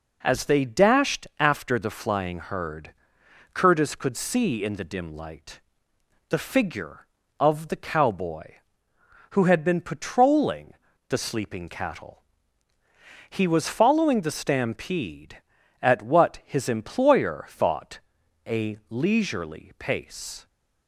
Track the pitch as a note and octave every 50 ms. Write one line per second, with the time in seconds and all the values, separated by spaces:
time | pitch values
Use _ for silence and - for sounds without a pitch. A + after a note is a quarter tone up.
0 | _ _ _ _ - - C3 B2 - - C#3+ D3 C3+ B2 A2 - F#3+ G#3+ B3 C#4
1 | C#4+ - - - - - _ - D3+ D3+ D3 - - - B2 A#2 G2+ G#2+ - -
2 | - A2+ G#2 G2 F#2 F2+ F2 E2+ D#2+ - G2+ F#2 E2+ D#2 D2+ D#2+ D2+ - _ _
3 | _ _ _ _ _ _ - - - _ _ - - F#3 F3 D#3 D3+ - - -
4 | - C3+ A#2 - - - - B3 A#3+ F#3 B2 G#2+ F#2+ G#2 G#2 F#2 F#2+ D#2+ G2 F#2
5 | F2 D#2+ D#2 D#2 D#2+ D#2+ D#2+ D#2 _ - - - _ _ _ _ _ _ _ _
6 | _ _ _ _ _ _ - D3+ - - - C4 A#3 F3 - G#2 E2+ D2 - -
7 | _ _ _ _ _ _ _ _ C3+ D3+ D#3 D3+ E3 D3+ - - - - - D#3+
8 | D3 A#2+ G2 E2 F#2+ E2+ D#2+ D#2 D2+ - - _ _ _ _ _ _ _ _ _
9 | _ _ - - - _ - G3+ F3+ F3 F#3 D#3+ D3 F3+ F3 F3 - - E3 -
10 | - - - - B3 C#4 D4 D4+ C4 B2+ D#2 D2+ D2+ - _ _ _ _ _ _
11 | _ _ C3+ A#2 - - - A2+ G2+ _ - F#2+ F2 E2 - - F#2+ F2 D2+ -
12 | D2 C#2+ - _ _ _ _ _ _ _ _ _ _ _ _ _ _ _ _ _
13 | _ - - - - _ - - F#3+ F3 E3 D#3+ - - - - G#3+ B3 D4+ D#4+
14 | E4 D#4 C4 A3 D#3+ D#3 - - - - C#3+ C3 B2 A2+ G#2+ - - - F#3 F3
15 | A#2+ E2+ D2 C#2+ D2 - - - _ _ _ _ _ _ _ _ - B2+ B2 -
16 | A2 A#2 D3 E3+ D#3 - - - _ _ - C#3 - - A#2 A2 G#2+ - - -
17 | C4 D4 C#4 G3+ A#2 F2 D#2 C2+ - - - - G#2+ F2 D#2 C2+ - _ - -
18 | _ _ _ _ _ _ _ _ _ - A2+ A2+ A2 G#2+ G#2+ G#2+ _ _ A#2 A#2+
19 | D3 G3+ A3 A3+ G3+ - - F2+ E2+ D#2 D#2 - - - - _ - - B2 E2+
20 | - - - - - - - - - _ _ _ _ _ _ _ _